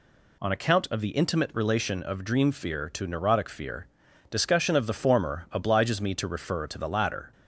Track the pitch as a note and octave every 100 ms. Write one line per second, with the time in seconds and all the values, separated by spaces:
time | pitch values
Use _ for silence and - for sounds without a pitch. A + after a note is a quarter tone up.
0 | _ _ _ _ G2 F#2+ - F3+ F3+ A2
1 | G#2 - E3+ E3 D3 - G#2+ A2+ - F#2
2 | E2 F#2+ F#2+ B2+ C#3 C#3 F2 D2+ D#2 -
3 | F#2 E2+ G2 A2 - - C2+ A#1+ - _
4 | _ _ _ A2 - E3+ - D#3 A2+ G#2+
5 | C3+ B2 D#2+ D#2 - G2 G#2 A2 A#2 G#2
6 | G#2 F#2 F#2 E2 - F2 D2+ D#2 D#2 G2+
7 | G#2 - - _